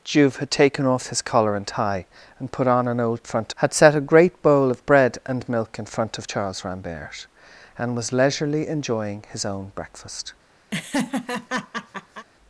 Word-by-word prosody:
Juve 145 -4 +3
had 145 - -7
taken 140 -2 +3
off 130 0 0
his 120 - -1
collar 110 -4 +1
and 100 -1 -7
tie 100 -7 -3 0.3
and 130 0 -10
put 135 - -2
on 125 0 +3
an 120 0 -2
old 115 0 -2
front, 115 -2 -5
had 145 - 0
set 155 -2 +8
a - - +2
great 160 +5 +5
bowl 140 -4 +5
of 125 0 -6
bread 135 -5 +5
and 130 -2 -6
milk 115 -2 -4
in 110 - -10
front 110 -1 -5
of 110 - -12
Charles 95 -3 -6
Rambert, 85 -5 -11 0.5
and 120 0 -4
was 120 0 -4
leisurely 145 +4 +1
enjoying 110 -9 -5
his 115 0 -6
own 95 -1 -8
breakfast. 100 - -12
120 Hz, 170 wpm, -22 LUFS, 110-140 Hz, 0.5 s, set